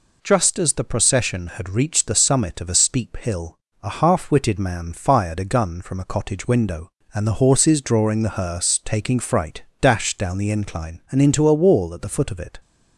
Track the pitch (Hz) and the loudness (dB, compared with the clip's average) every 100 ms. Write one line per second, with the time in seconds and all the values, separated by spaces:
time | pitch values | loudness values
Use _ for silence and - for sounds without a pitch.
0 | _ _ - 196 - - 160 - - 120 | _ _ 2 4 4 2 -2 -2 -2 2
1 | - 131 - 95 87 - 92 98 156 - | 4 4 0 -6 -8 -10 -4 -2 0 -2
2 | - - - 139 92 - 87 87 - 131 | 0 2 2 2 0 -8 -2 0 2 -2
3 | 110 - - 92 85 _ _ _ 104 - | -6 -8 -6 -6 -8 _ _ _ -10 0
4 | 160 185 - 143 - 95 95 87 85 - | 2 2 2 0 2 -2 -4 -6 -10 -4
5 | - 131 87 82 98 127 95 87 - 92 | 2 2 2 -6 -2 0 0 -6 -10 -10
6 | 92 104 - 101 - 123 104 82 82 _ | -4 -6 -4 -8 0 0 0 -4 -12 _
7 | _ 107 107 95 135 135 160 156 - 113 | _ -4 -2 2 4 6 4 2 2 0
8 | 110 110 110 - 90 87 - - - 110 | 2 0 -2 -2 -6 -4 -2 -2 -2 -4
9 | - 127 - 113 78 - - _ 135 110 | -2 -2 0 -2 -2 -12 -20 _ 2 2
10 | - - 92 95 101 107 101 85 80 85 | -2 -4 -4 -2 -2 -2 -4 -8 -10 -14
11 | _ 131 143 139 151 151 190 139 85 85 | _ 2 4 4 2 4 4 4 0 -8
12 | 107 - 143 90 - - _ _ _ | -8 -4 -4 -6 -12 -14 _ _ _